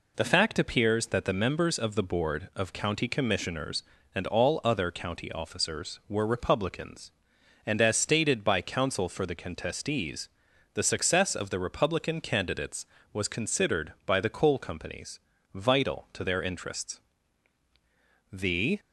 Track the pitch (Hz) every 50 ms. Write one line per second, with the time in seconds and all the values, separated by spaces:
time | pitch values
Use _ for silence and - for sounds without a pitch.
0 | _ _ _ - 113 - - 175 208 226 - - 165 - - 131 117 113 110 113
1 | - - - 98 - - 95 95 107 127 151 160 175 170 156 - 113 110 107 110
2 | 98 90 90 87 82 78 73 78 95 - _ - 98 - - - - 104 104 -
3 | 127 117 - - 135 113 101 - - 95 85 78 80 - - - - _ - _
4 | _ _ _ 98 90 - 95 110 120 139 160 - - 117 113 101 92 87 - -
5 | - 87 85 - - - - 82 80 - - - - - 80 76 - - - -
6 | _ - 101 107 107 107 120 - - - 156 117 98 85 - - 80 - - -
7 | - - _ _ _ _ _ _ _ _ _ _ _ 110 107 107 113 113 107 -
8 | - - 156 160 160 147 131 110 101 107 98 90 - - - 135 135 135 - -
9 | 117 104 - - 98 87 87 - - 92 85 - - 87 - - - - 151 131
10 | 85 73 62 - - _ _ _ _ _ _ _ _ _ _ 104 104 - 113 107
11 | - - - 180 196 - - - 101 101 104 92 92 85 - - 143 147 165 160
12 | - - 160 165 - - 135 104 92 85 80 - 71 - - - - _ _ -
13 | _ _ - 107 101 - - 123 110 - - - 190 165 110 82 73 - - _
14 | _ - 95 95 95 107 - - - 151 139 131 - - 117 - - 78 - -
15 | - - - - _ _ _ _ _ _ - 95 95 123 131 143 127 104 69 -
16 | - _ - - 95 92 90 92 85 92 90 - - - - - - - - _
17 | _ _ _ _ _ _ _ _ _ _ _ _ _ _ _ _ _ _ _ _
18 | _ _ _ _ _ _ 101 95 101 92 87 85 101 147 202 202 _ _